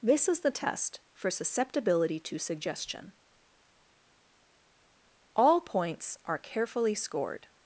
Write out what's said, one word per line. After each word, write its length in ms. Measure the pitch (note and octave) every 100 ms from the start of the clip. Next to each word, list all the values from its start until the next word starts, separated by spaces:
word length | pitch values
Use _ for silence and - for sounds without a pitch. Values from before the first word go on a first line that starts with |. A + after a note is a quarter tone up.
This 240 | A3+ D4+ -
is 120 | E4+
the 100 | C#4+
test 520 | - C4+ - - - _
for 160 | - F#3+
susceptibility 880 | - F3 - B3+ D4 G#3 E3+ E3 D#3+
to 180 | - D#3
suggestion. 720 | - D#3 D#3+ D#3 - - F3+ _ _ _ _ _ _ _ _ _ _ _ _ _ _ _ _ _ _ _ _ _ _
All 240 | - C4 E4+
points 600 | - F#3+ E3+ - - -
are 120 | - D#3+
carefully 560 | - A3 A3+ A#3+ A3+
scored. 540 | G#3 - D3+ A2 - - _